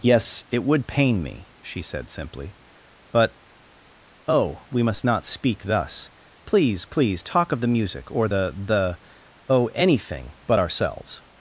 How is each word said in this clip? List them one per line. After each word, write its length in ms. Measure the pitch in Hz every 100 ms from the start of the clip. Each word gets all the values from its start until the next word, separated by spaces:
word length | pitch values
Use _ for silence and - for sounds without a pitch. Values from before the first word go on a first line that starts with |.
"Yes, 420 | 120 120 - - -
it 120 | 117
would 240 | 117 147 120
pain 340 | - 135 107
me," 260 | 69 52 - -
she 200 | - 92
said, 280 | - 73 -
simply. 460 | - 73 67 73 - - - - - -
"But, 240 | 117 113 - - - - - - _ - - -
oh, 340 | 147 92 - -
we 120 | 123
must 220 | 117 104
not 220 | 123 113 -
speak 380 | - 127 104
thus! 460 | 98 101 73 - - - - - -
Please, 400 | 208 139 95 -
please 360 | - 120 90
talk 300 | - 175 170
of 80 | 127
the 80 | 120
music, 420 | 120 101 69 -
or 180 | - 110
the 280 | 98 92 76
the 420 | 98 107 92 87 - - - - -
oh, 180 | 131 120
anything 580 | - 185 135 - 73 64 - -
but 140 | 110
ourselves." 640 | 87 - 90 - - - - -